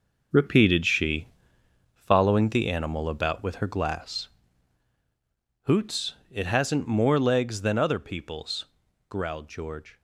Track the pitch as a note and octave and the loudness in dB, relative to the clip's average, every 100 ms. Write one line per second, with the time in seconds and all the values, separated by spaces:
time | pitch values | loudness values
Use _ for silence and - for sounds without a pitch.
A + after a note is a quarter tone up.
0 | _ _ _ C#3+ D3 C3 G#2 F2 E2 - | _ _ _ 2 6 6 6 6 2 0
1 | D#2+ D#2 - _ _ _ _ _ _ _ | -2 -4 -8 _ _ _ _ _ _ _
2 | _ F#2+ G2 G#2 A2 A#2+ G2 E2+ D#2+ D#2 | _ 6 6 4 2 0 -2 -4 -4 -4
3 | D#2+ D2+ D#2+ D#2+ G2 - G2 G2 D#2+ D#2+ | -4 -2 -2 -2 -8 -6 -6 -2 -4 -4
4 | - - - _ _ _ _ _ _ _ | -10 -12 -12 _ _ _ _ _ _ _
5 | _ _ _ _ _ _ - F#3 G#3+ - | _ _ _ _ _ _ 0 0 0 -8
6 | - - _ A#2 F2+ A#2 C#3 D3 A#2 A2 | -8 -12 _ -8 -2 -2 0 -4 0 2
7 | A#2+ D3 B2+ B2+ A#2+ G#2+ G#2 G#2+ D#3 G#2+ | 2 2 2 0 -2 -4 -2 0 -2 -4
8 | - F2 - D#2 - - - _ _ _ | -6 -12 -10 -12 -10 -10 -12 _ _ _
9 | _ G2 E2+ D#2 D2+ - D#2+ D#2 - _ | _ -8 -6 -8 -12 -10 -10 -10 -14 _